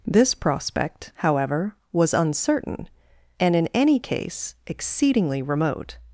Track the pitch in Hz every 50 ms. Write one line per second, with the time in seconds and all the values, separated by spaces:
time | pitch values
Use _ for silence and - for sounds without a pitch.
0 | _ - 165 208 254 254 - - - 160 139 - - - _ - - 156 _ _
1 | - - _ - - 165 151 139 139 135 143 156 185 208 - _ _ _ - 170
2 | 170 156 - - 165 156 151 - - - 302 - - - - - - - - _
3 | _ _ _ _ _ _ _ _ 180 175 170 170 165 - - 220 277 302 294 240
4 | - - 131 - - - - - - - - _ _ - - - - - - -
5 | 285 277 262 240 185 147 135 139 127 143 143 147 160 151 - 73 73 - - -
6 | - -